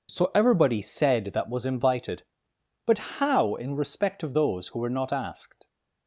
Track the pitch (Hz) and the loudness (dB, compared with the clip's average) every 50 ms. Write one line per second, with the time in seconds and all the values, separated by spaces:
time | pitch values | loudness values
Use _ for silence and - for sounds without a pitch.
0 | _ - - - 180 - - 202 214 247 233 165 156 131 120 104 98 - - - | _ -10 -2 0 0 2 4 4 4 4 6 6 4 4 4 0 -2 -4 0 2
1 | 151 139 131 117 101 98 - 110 - 110 120 127 107 131 131 120 131 131 127 127 | 2 4 2 2 0 -2 -4 -4 -4 -2 -4 -4 -2 -2 -2 2 2 2 2 0
2 | - - 90 87 _ _ _ _ _ _ _ _ _ _ _ _ _ - 226 - | -4 -6 -8 -8 _ _ _ _ _ _ _ _ _ _ _ _ _ 0 2 2
3 | - - - - 277 294 277 190 120 101 104 117 123 139 143 143 147 - - - | 0 -12 -4 -2 0 2 2 2 2 2 -2 -4 -4 -4 -4 -4 -4 -4 -2 -2
4 | 208 190 - - - 143 123 151 156 127 95 92 - - - 120 120 120 127 135 | -2 -2 -2 -4 -8 -2 0 2 2 2 0 -2 -6 -6 -6 -4 -2 -2 -2 -2
5 | 135 131 143 135 117 90 - - - - _ _ - _ _ _ _ _ _ _ | -2 -2 -2 -4 -4 -6 -8 -12 -16 -16 _ _ -20 _ _ _ _ _ _ _
6 | _ | _